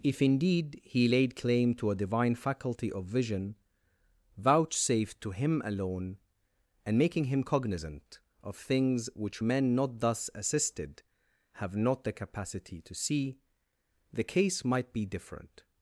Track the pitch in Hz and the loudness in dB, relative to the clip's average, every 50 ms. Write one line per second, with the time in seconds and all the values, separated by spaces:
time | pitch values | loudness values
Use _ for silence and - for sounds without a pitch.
0 | - 143 135 - 139 135 135 135 160 185 180 170 160 147 143 - _ - - 123 | 0 0 2 4 4 4 4 4 4 2 2 2 0 -4 -10 -16 _ -2 2 4
1 | 120 120 123 131 135 123 120 - - 120 120 123 123 120 117 120 117 104 101 95 | 4 6 6 4 4 2 0 -4 0 2 4 4 4 2 2 2 0 0 0 0
2 | 104 92 113 117 120 120 120 - - 135 135 _ - 127 117 - 120 107 - 98 | -2 0 2 2 2 2 0 0 -2 -6 -4 _ -4 -6 -4 -4 -6 -6 -4 -6
3 | 92 92 107 131 123 110 107 95 95 101 107 _ _ _ _ _ _ _ _ _ | -8 -2 -2 -2 0 0 -2 -2 -2 -4 -8 _ _ _ _ _ _ _ _ _
4 | _ _ _ _ _ _ _ - 98 131 143 160 160 160 - - - - 120 110 | _ _ _ _ _ _ _ 0 4 4 6 6 4 0 -2 -2 0 2 2 2
5 | 107 104 - _ - 110 95 92 135 156 160 147 - 104 104 98 95 92 92 92 | 0 -2 -6 _ -10 -8 -4 -2 0 0 0 0 -2 -2 -4 -2 -2 -2 -2 -4
6 | 92 92 95 - _ _ _ _ _ _ _ _ _ _ _ _ _ 110 107 117 | -4 -6 -8 -12 _ _ _ _ _ _ _ _ _ _ _ _ _ 2 4 4
7 | 147 170 - 165 151 127 139 135 127 - 151 139 123 110 95 85 80 80 76 76 | 4 4 2 -2 -2 0 0 -2 0 0 0 0 0 -2 -4 -4 -6 -8 -12 -14
8 | _ _ - - _ _ _ _ - 104 101 - - - 135 131 131 131 127 120 | _ _ -20 -20 _ _ _ _ -12 -12 -12 -12 -4 0 2 2 4 2 2 0
9 | 110 - _ - 107 101 - - 113 113 127 135 135 127 120 127 139 135 120 110 | -2 -6 _ -6 -6 -6 -4 -2 0 0 2 2 2 2 2 2 0 -2 -2 0
10 | 117 117 117 - - - _ 107 104 - - 151 - - _ - 78 71 71 - | 0 0 0 0 -6 -10 _ -6 -4 -2 0 0 -2 -2 _ -8 -10 -10 -10 -18
11 | _ _ _ _ _ _ _ _ _ _ _ - 104 92 95 104 110 123 131 - | _ _ _ _ _ _ _ _ _ _ _ -8 -8 -4 -2 0 2 2 0 0
12 | - 113 101 - 101 - - 104 95 - - 92 _ - 90 82 - - 92 - | -4 -6 -6 -6 -12 -10 -8 -8 -8 -8 -8 -10 _ -10 -16 -14 -14 -14 -10 -8
13 | - - 147 147 139 135 131 _ _ _ _ _ _ _ _ _ _ _ _ _ | -4 -2 0 0 0 -4 -6 _ _ _ _ _ _ _ _ _ _ _ _ _
14 | _ _ - - 110 - - 180 202 190 - - - 123 123 127 123 _ - 117 | _ _ -6 -6 -4 0 2 2 2 2 0 -2 0 0 0 0 -2 _ -4 -4
15 | 104 95 - 87 - - - - - - _ - _ _ _ _ | -4 -4 -6 -10 -10 -12 -16 -16 -16 -20 _ -20 _ _ _ _